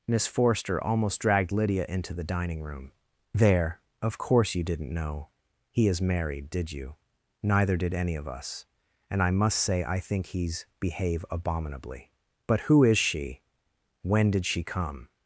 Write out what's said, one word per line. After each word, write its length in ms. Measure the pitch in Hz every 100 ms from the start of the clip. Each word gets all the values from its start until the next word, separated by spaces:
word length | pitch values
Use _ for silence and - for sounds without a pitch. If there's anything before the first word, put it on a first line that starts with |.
| -
Miss 200 | 117 -
Forster 560 | - 120 110 - 90
almost 380 | 92 113 107 -
dragged 300 | 110 98 92
Lydia 340 | 101 107 95 -
into 260 | 92 87
the 100 | 85
dining 380 | 80 90 87 80
room. 300 | 76 69 67 _ _ _ _
"There! 480 | 98 110 90 80 - _ _
Of 180 | 113 -
course 380 | - 123 110
you 80 | 90
didn't 320 | 85 80 71
know 360 | 82 78 73 71 _ _ _ _
he 160 | - 107
is 140 | 87
married, 480 | 92 90 80 71 71
did 220 | 90 80
you? 240 | 73 67 - _ _ _ _
Neither 340 | 104 101 98 90
did 180 | 90
any 220 | 87 90 78
of 120 | 71
us, 380 | 65 - - - _ _ _ _
and 120 | 98
I 80 | 90
must 280 | 95 107 -
say 240 | - 90
I 160 | 76 92
think 280 | - 98 90
he's 400 | 92 87 80 - _
behave 440 | 92 - 92 82 -
abominably." 800 | 85 87 82 78 67 62 65 - _ _ _ -
"But 140 | 110
who 220 | - 151
is 140 | 123 107
she? 460 | - 78 69 64 _ _ _ _ _ _
When 280 | 90 107 107
did 160 | 98 87
she 160 | 87
come?" 460 | 82 92 80 69 60 _